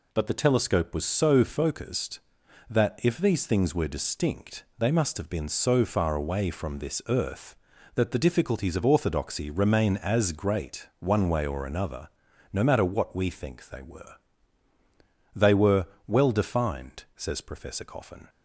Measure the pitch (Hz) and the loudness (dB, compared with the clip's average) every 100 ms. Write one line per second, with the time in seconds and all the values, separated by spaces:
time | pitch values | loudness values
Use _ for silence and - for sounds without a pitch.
0 | _ - 90 110 147 127 - 92 80 82 | _ -2 0 2 4 2 4 2 2 -4
1 | - - 156 139 113 - 160 - - - | -4 0 4 4 4 2 -2 -2 -10 -8
2 | - - _ _ _ - - 110 107 - | -10 -14 _ _ _ -20 -2 2 2 2
3 | - 113 202 165 - 104 90 85 78 73 | -2 2 2 2 2 2 2 0 -4 -4
4 | - - 165 60 - - _ - 113 165 | -8 -2 -2 -4 -12 -20 _ -4 0 2
5 | 143 - - 87 76 - - 123 110 104 | 0 -6 -6 -6 -4 -2 2 2 2 0
6 | 80 76 76 95 95 - 78 71 - - | 0 -2 -2 -2 -2 -4 -8 -6 -8 -8
7 | - 123 69 69 - - _ _ - - | -4 -2 -2 -8 -18 -20 _ _ -8 -2
8 | 120 123 165 135 120 113 95 82 117 147 | 0 2 2 2 0 -2 0 0 4 4
9 | - 78 67 - 73 78 101 110 107 95 | 2 -2 -4 -8 -6 0 2 4 2 0
10 | 87 117 98 76 98 104 67 - - _ | 0 -2 -2 -4 -4 -4 -6 -14 -18 _
11 | 87 104 90 80 73 69 67 80 95 64 | 0 2 2 0 -2 -4 -6 -4 -4 -8
12 | 73 _ _ _ _ 95 127 127 92 104 | -14 _ _ _ _ 0 2 2 2 0
13 | 95 92 92 - 69 60 - 64 67 - | -2 -2 -4 -4 -12 -14 -16 -16 -16 -18
14 | - - _ _ _ _ _ _ _ _ | -18 -20 _ _ _ _ _ _ _ _
15 | _ _ _ - 104 101 104 98 87 _ | _ _ _ 4 6 6 6 4 0 _
16 | - 113 139 104 - 120 120 67 64 - | 0 2 4 2 0 -2 -2 -4 -12 -18
17 | - _ - 73 - 71 65 - - - | -20 _ -8 -8 -10 -12 -12 -12 -12 -14
18 | - - - _ | -16 -20 -20 _